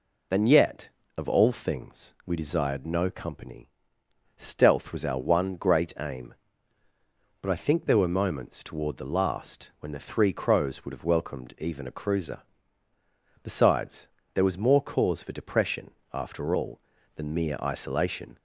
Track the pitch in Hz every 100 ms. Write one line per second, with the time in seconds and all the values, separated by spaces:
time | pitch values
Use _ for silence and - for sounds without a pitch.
0 | _ _ _ 98 110 147 98 - - _
1 | _ - 76 85 117 120 - 67 58 -
2 | - _ - 85 76 82 71 69 73 85
3 | 92 - 82 71 62 57 57 _ _ _
4 | _ _ _ _ - - 120 69 - 80
5 | 73 65 67 87 95 90 92 82 85 -
6 | 76 64 58 - _ _ _ _ _ _
7 | _ _ _ _ 98 85 - 160 156 117
8 | 90 90 98 71 62 - - 78 76 69
9 | 67 87 92 52 - - - _ 76 71
10 | - - 104 95 - 104 71 - - 65
11 | 82 82 - 67 64 - 82 69 64 -
12 | - 98 76 57 _ _ _ _ _ _
13 | _ _ _ _ 113 - 110 67 - -
14 | - _ _ - 95 87 117 139 - -
15 | 101 82 - - - 113 98 - - _
16 | _ 67 65 - 76 87 57 57 _ _
17 | _ - 76 80 80 71 69 65 - 69
18 | 92 - - 55